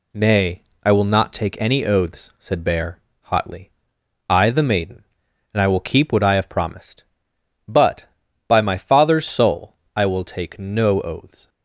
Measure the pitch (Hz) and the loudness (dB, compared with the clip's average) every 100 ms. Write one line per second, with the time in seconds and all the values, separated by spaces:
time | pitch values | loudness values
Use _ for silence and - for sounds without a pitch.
0 | _ 104 107 107 92 85 _ _ 104 101 | _ -2 2 2 0 -6 _ _ 0 2
1 | 101 107 - - 104 - 110 135 104 101 | 2 0 -2 -4 -6 -4 -2 -2 0 0
2 | 85 - - _ - 87 85 82 82 90 | 0 -6 -20 _ -8 -6 -2 -4 -4 -10
3 | _ _ _ 87 - 87 95 _ _ _ | _ _ _ -4 -4 -14 -20 _ _ _
4 | _ _ - 92 107 135 143 95 85 - | _ _ 0 2 2 2 0 -2 -4 -16
5 | _ _ _ _ _ 104 98 95 - 131 | _ _ _ _ _ -2 0 0 0 0
6 | 151 107 98 98 - - 82 - - - | 2 0 2 0 -2 -6 -6 -10 -20 -20
7 | _ _ _ _ _ _ - 131 131 - | _ _ _ _ _ _ -2 2 2 0
8 | _ _ _ _ _ 113 104 95 _ 135 | _ _ _ _ _ 2 2 -4 _ 4
9 | 151 160 - - 113 78 - _ _ - | 4 0 -2 0 0 0 -10 _ _ -2
10 | 101 92 90 - 87 - 98 107 110 98 | -2 -2 -6 -10 -10 -10 -6 -2 0 0
11 | - 82 - _ _ _ | -4 -10 -14 _ _ _